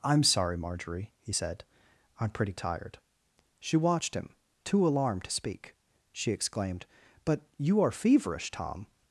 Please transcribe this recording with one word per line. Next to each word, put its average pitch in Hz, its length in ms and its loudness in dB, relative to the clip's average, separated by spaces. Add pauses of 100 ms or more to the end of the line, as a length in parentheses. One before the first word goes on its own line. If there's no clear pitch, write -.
"I'm 147 200 4
sorry, 87 340 4
Marjorie," 87 600 -6
he - 120 -10
said. - 360 -4 (560)
"I'm 110 80 0
pretty 101 240 -4
tired." - 460 -6 (600)
She - 160 -2
watched 165 380 0
him, - 200 -8 (300)
too 196 240 4
alarmed 135 380 0
to - 40 -16
speak. - 460 -8 (340)
She - 220 -2
exclaimed: 95 540 -4 (400)
"But 151 160 0 (160)
you 190 240 2
are 131 100 4
feverish, 208 640 2
Tom - 380 -8 (220)